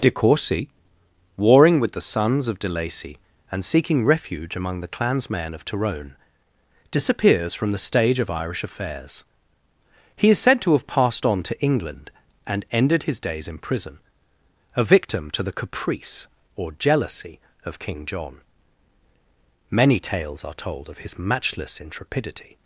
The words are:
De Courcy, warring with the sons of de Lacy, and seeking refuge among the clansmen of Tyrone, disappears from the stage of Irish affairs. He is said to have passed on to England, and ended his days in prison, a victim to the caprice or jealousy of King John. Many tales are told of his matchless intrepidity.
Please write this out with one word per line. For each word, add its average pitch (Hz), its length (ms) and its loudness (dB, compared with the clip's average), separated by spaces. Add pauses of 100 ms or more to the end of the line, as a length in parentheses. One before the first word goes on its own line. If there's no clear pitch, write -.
De 135 80 6
Courcy, 113 600 2 (680)
warring 139 420 8
with 117 120 0
the 90 100 -6
sons 120 460 0
of 107 100 -2
de 104 100 -4
Lacy, 82 520 -4 (320)
and 95 120 -4
seeking 160 400 2
refuge 98 520 0
among 92 260 -4
the 87 60 -8
clansmen 113 680 -4
of 78 100 -12
Tyrone, 85 520 -4 (720)
disappears 107 640 2
from 104 160 -2
the 101 80 0
stage 123 420 2
of 113 120 -2
Irish 85 320 -6
affairs. 71 600 -10 (920)
He 214 160 6
is 202 80 6
said 254 220 4
to 180 100 2
have 143 160 2
passed 123 360 0
on 101 200 2
to - 180 -6
England, 85 480 -2 (380)
and 101 240 -4
ended 139 320 2
his 127 160 -4
days 80 280 -6
in 80 120 -10
prison, 95 400 -6 (760)
a 123 80 2
victim 98 480 2
to - 120 -4
the 92 80 -4
caprice - 760 -6 (280)
or 85 240 -6
jealousy 120 600 0 (240)
of - 160 -10
King 76 280 -8
John. 82 300 -8 (1300)
Many 123 300 4
tales 76 440 -6
are 76 120 -10
told 76 340 -8
of - 100 -16
his - 200 -12
matchless 95 600 -4
intrepidity. - 840 -10